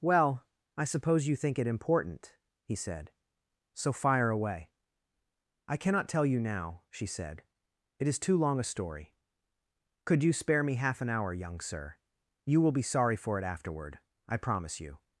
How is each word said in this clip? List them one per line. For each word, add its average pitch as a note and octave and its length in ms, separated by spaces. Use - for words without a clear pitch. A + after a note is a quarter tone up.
"Well, D#3 420
I D3+ 100
suppose D#3+ 420
you D3+ 80
think C#3 240
it A#2+ 80
important," A#2 680
he - 80
said; D#2+ 380
"so C#3 180
fire B2+ 380
away." G#2 400
"I D3 100
cannot G3 320
tell D3+ 160
you C3 140
now," F#2 500
she - 160
said; D#2 380
"it C#3 80
is D3 100
too - 180
long C#3+ 240
a A#2+ 40
story. D#2 500
Could D#3 200
you E3 100
spare D3+ 300
me C#3+ 120
half C3 260
an B2 80
hour, G#2+ 260
young F2 240
sir? D2 380
You D3+ 160
will D#3+ 100
be C3+ 100
sorry A#2+ 340
for G#2 220
it F#2+ 60
afterward, D#2+ 560
I A2+ 100
promise F#2+ 420
you." C#2+ 220